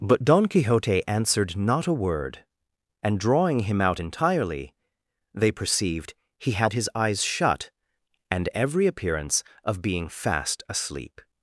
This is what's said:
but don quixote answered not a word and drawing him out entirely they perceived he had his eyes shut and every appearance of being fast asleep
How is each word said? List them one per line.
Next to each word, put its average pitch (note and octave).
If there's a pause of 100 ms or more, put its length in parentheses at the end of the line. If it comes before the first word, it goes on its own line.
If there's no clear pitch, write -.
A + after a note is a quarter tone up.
but A2+
don F#3
quixote A#2
answered G#2
not A2+
a F3
word E2 (640)
and G#2
drawing C3+
him G2
out F#2
entirely E2+ (640)
they A2
perceived F2 (260)
he B2
had G#2+
his A2
eyes A2
shut - (640)
and F2+
every D3
appearance D#2 (220)
of G2
being F2
fast -
asleep - (220)